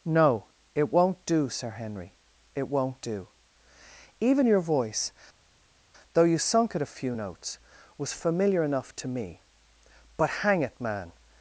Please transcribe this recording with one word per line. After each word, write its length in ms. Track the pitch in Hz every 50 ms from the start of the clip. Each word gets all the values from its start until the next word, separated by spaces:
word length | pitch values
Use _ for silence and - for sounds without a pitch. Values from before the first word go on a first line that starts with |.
| _
"No, 420 | 165 160 160 160 147 120 104 - _ _ _ _ _ _
it 160 | 151 151 -
won't 340 | - 170 180 190 180 - _
do, 240 | - 170 160 147 120
Sir 220 | - - - 117
Henry 440 | 104 110 117 107 104 98 87 98 _ _ _ _ _ _ _ _ _
it 140 | 139 135 117
won't 320 | 139 139 131 131 127 _
do! 260 | - 120 110 98 92 _ _ _ _ _ _ _ _ _ _ - - - - - - - _ _
Even 260 | 220 247 277 277 262
your 140 | 233 208 190
voice, 520 | 165 165 156 135 120 110 107 - - - _ _ - - _ _ _ _ _ _ _ _ _ _ _ _ _ - - _ _
though 100 | 165 170
you 140 | 170 165
sunk 380 | 156 - - - 226 233 220 -
it 60 | 165
a 40 | 143
few 300 | - - - - 127 123
notes, 460 | 113 107 95 85 _ - - - - _ - - - - - _
was 160 | - 143 - -
familiar 500 | - - 170 165 175 196 202 190 175 156
enough 320 | 147 143 131 123 - -
to 100 | - -
me. 360 | 131 127 127 110 87 80 - _ _ _ _ _ _ _ _ _ _ - - _ _ _
But 120 | - 160 -
hang 320 | - - - 208 196 175
it, 180 | 139 117 - _
man! 320 | 127 113 104 101 90 85 - _ _ _ _ _